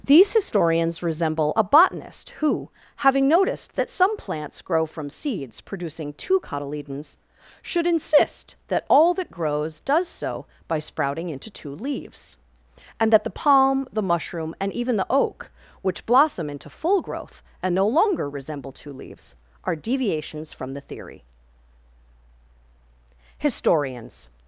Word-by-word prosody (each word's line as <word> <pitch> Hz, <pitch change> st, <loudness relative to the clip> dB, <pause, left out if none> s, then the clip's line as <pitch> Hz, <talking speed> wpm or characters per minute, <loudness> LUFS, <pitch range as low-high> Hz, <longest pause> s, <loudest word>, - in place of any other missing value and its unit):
These 345 Hz, +9 st, +8 dB
historians 170 Hz, -, +2 dB
resemble 160 Hz, -2 st, 0 dB
a 220 Hz, -, +6 dB
botanist 310 Hz, -, +3 dB
who, 305 Hz, -1 st, 0 dB, 0.3 s
having 270 Hz, 0 st, +4 dB
noticed 345 Hz, +6 st, +2 dB
that -, -, -1 dB
some 390 Hz, +4 st, +3 dB
plants 150 Hz, -, -6 dB
grow 160 Hz, -2 st, 0 dB
from 155 Hz, -2 st, -8 dB
seeds 145 Hz, -, -3 dB
producing 160 Hz, -5 st, -6 dB
two 375 Hz, -, +1 dB
cotyledons, 145 Hz, -, -6 dB, 0.4 s
should 345 Hz, -2 st, 0 dB
insist 320 Hz, -3 st, +3 dB
that -, -, 0 dB
all 325 Hz, +5 st, +7 dB
that 370 Hz, -2 st, -5 dB
grows 155 Hz, -1 st, -3 dB
does 320 Hz, +6 st, +2 dB
so -, -, -4 dB, 0.2 s
by 160 Hz, -2 st, 0 dB
sprouting 155 Hz, +2 st, -3 dB
into 155 Hz, +8 st, -8 dB
two 145 Hz, -7 st, -8 dB
leaves, 270 Hz, -, -3 dB, 0.6 s
and 225 Hz, 0 st, +4 dB
that 220 Hz, -, +6 dB
the 225 Hz, -, -3 dB
palm, 270 Hz, +1 st, +4 dB
the 215 Hz, -, -1 dB
mushroom, 170 Hz, -2 st, -2 dB
and 195 Hz, 0 st, -1 dB
even 240 Hz, 0 st, -1 dB
the 195 Hz, -, 0 dB
oak, 275 Hz, +2 st, 0 dB, 0.3 s
which 185 Hz, -2 st, -3 dB
blossom 245 Hz, -, +4 dB
into 145 Hz, -1 st, -9 dB
full 370 Hz, +3 st, +1 dB
growth -, -, -9 dB, 0.2 s
and 185 Hz, -1 st, 0 dB
no 195 Hz, +2 st, +3 dB
longer 325 Hz, -, +2 dB
resemble 140 Hz, -1 st, -7 dB
two 145 Hz, +2 st, -11 dB
leaves, 130 Hz, -, -9 dB, 0.3 s
are -, -, 0 dB
deviations 160 Hz, -, -2 dB
from 130 Hz, +1 st, -7 dB
the 140 Hz, -, -7 dB
theory. 100 Hz, -, -12 dB, 2.1 s
Historians 125 Hz, -, 0 dB
175 Hz, 140 wpm, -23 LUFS, -, 2.1 s, These